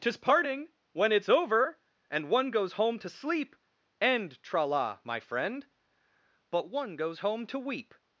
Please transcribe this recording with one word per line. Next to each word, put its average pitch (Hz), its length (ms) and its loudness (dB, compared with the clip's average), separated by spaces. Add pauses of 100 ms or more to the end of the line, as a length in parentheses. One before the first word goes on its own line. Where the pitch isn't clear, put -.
'Tis 233 160 -2
parting 285 520 2 (240)
when 208 180 2
it's 202 180 2
over, 262 480 4 (320)
And 151 180 -2
one 254 240 2
goes 202 220 0
home 226 240 0
to 196 120 -10
sleep; 302 460 -4 (460)
end, 220 400 0
tra 160 240 0
la, 131 380 0
my 117 160 -4
friend, 170 480 -4 (840)
But 175 220 -2
one 247 240 -4
goes 160 240 -4
home 220 260 -2
to 269 140 -6
weep! 247 340 -8 (260)